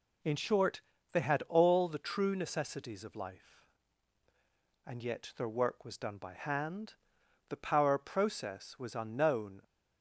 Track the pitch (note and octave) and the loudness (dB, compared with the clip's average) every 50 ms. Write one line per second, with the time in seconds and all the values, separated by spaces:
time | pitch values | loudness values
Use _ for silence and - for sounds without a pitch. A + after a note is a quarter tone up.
0 | _ _ _ _ _ D#3+ D3 - - - A3 G3 F#3+ F3+ - - _ _ _ _ | _ _ _ _ _ -2 -2 -2 0 0 2 4 4 2 0 -6 _ _ _ _
1 | _ _ - F3 C#3+ C3+ D3+ C3 - _ E3+ E3 F3 F3 F3 F3+ F3+ E3+ D3+ D3 | _ _ -2 0 2 2 2 0 0 _ 6 8 8 8 8 4 4 0 -4 -8
2 | - - - G3+ G3 G3 G3 F#3+ F3 - - D#3+ C#3 - - C#3+ - B2 G#2+ F#2+ | -6 -4 0 0 0 0 0 -2 -4 -4 -4 -4 -4 -4 -6 -10 -8 -8 -10 -10
3 | G#2 G#2 - A2 G2 F#2 F#2 G2 _ - - - _ _ _ _ _ _ _ _ | -10 -10 -8 -6 -8 -8 -8 -14 _ -20 -20 -20 _ _ _ _ _ _ _ _
4 | _ _ _ _ _ _ _ _ _ _ _ _ _ _ _ _ _ - B2 A#2+ | _ _ _ _ _ _ _ _ _ _ _ _ _ _ _ _ _ -12 -10 -6
5 | A#2 A#2+ A#2 - - - - - B2+ A2+ A2 A#2+ B2 A#2+ - _ - B2 - - | -4 -6 -6 -6 -8 -16 -6 -6 -6 -4 2 2 2 2 2 _ -14 -14 -10 -8
6 | - A2 G2+ G2 - F#2 F2+ - - D3+ C#3+ C#3+ D3 D#3+ F3 G#3 A3 G#3 - _ | -8 -8 -8 -8 -12 -12 -12 -8 -4 -2 -2 -2 -2 -4 -6 -8 -10 -12 -16 _
7 | _ _ _ _ _ _ _ _ _ _ - - - - - D3 D3 C#3+ C#3 C#3 | _ _ _ _ _ _ _ _ _ _ -12 -10 -2 2 4 4 6 6 4 2
8 | _ - - F#3 G3+ A3 - - - G#2 F#2+ F#2+ - - - - C3 A2+ - A#2 | _ -2 0 2 2 2 0 -4 -8 -8 -8 -10 -14 -18 -12 -10 -10 -6 -6 -6
9 | A2+ A2 A2 B2+ D3+ D#3+ C#3 A2+ G#2+ G2+ G2 G2 _ _ _ _ _ _ _ _ | -6 -4 0 2 2 4 4 0 -4 -8 -14 -18 _ _ _ _ _ _ _ _